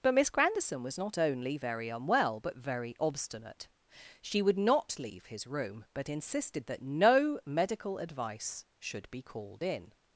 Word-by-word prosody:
But 260 -1 +5
Miss 275 +1 +6
Grandison 305 - +3
was 130 +1 -5
not 195 +1 -4
only 140 -3 +1
very 115 -4 -4
unwell 115 -2 +2
but 110 - -6
very 120 -2 -5
obstinate. 140 -8 -4 0.5
She 205 - +1
would 200 0 +4
not 245 +9 +4
leave 95 -5 -10
his 105 -2 -8
room, 115 -6 -6
but 140 +2 -6
insisted 150 - -4
that - - -7
no 235 - +6
medical 190 +6 -1
advice 125 -10 -6
should - - -8
be 125 +1 -10
called 105 -5 -10
in. - - -4
140 Hz, 160 wpm, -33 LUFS, -, 0.5 s, Miss